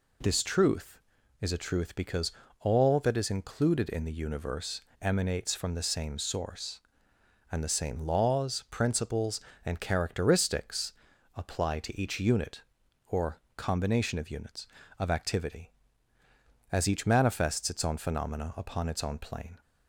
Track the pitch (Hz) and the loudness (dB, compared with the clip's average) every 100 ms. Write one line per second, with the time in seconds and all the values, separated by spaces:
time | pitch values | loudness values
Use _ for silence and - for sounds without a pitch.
0 | _ _ - - - - 185 95 - - | _ _ 0 0 0 4 6 4 -6 -20
1 | _ _ _ _ 92 85 - 90 87 - | _ _ _ _ -2 -2 0 0 0 -4
2 | 92 - - - - _ 107 117 135 143 | -2 -2 -2 -8 -20 _ 2 6 6 4
3 | 123 117 104 98 - - 151 156 101 82 | 2 0 0 -2 -4 0 2 4 0 -2
4 | 80 80 78 73 76 69 - - _ _ | -4 -4 -4 -4 -4 -6 -6 -10 _ _
5 | 98 95 92 90 - - 92 85 - - | 0 0 2 0 -2 -4 -4 -4 -4 -4
6 | 78 71 - 98 87 - - - _ _ | -4 -6 -4 -4 -6 -10 -12 -12 _ _
7 | _ _ _ _ _ 82 78 - 78 64 | _ _ _ _ _ -4 -2 -2 -2 -4
8 | 80 85 120 135 135 - - - 120 120 | 0 2 4 2 0 -6 -8 0 0 2
9 | 113 113 110 - - - - 90 - 92 | 0 0 -2 -4 -12 -10 -6 -4 0 0
10 | 85 - 95 180 - 76 - - - _ | 2 2 4 4 4 -2 -4 -8 -8 _
11 | _ _ _ - - - 82 78 - - | _ _ _ -12 -8 -2 0 0 -6 -6
12 | 95 - 98 120 76 - _ _ _ _ | -4 0 4 4 0 -10 _ _ _ _
13 | _ 92 82 - _ - - 90 95 117 | _ -2 -2 -4 _ -8 -2 0 2 2
14 | 110 85 78 76 78 - - - - - | 0 -4 -6 -8 -10 -14 -16 -20 -20 -6
15 | 92 80 - 95 80 - 82 _ _ _ | 0 0 0 -2 -2 -8 -18 _ _ _
16 | _ _ _ _ _ _ _ 95 95 98 | _ _ _ _ _ _ _ 0 2 2
17 | - 120 127 - 78 - - 87 85 80 | 6 6 6 4 0 0 -4 -2 -2 0
18 | - 78 76 76 78 - - 87 82 80 | -2 -2 -2 -4 -6 -6 -6 -2 -2 -2
19 | 73 73 - - 80 87 _ _ | -4 -6 -8 -10 -10 -16 _ _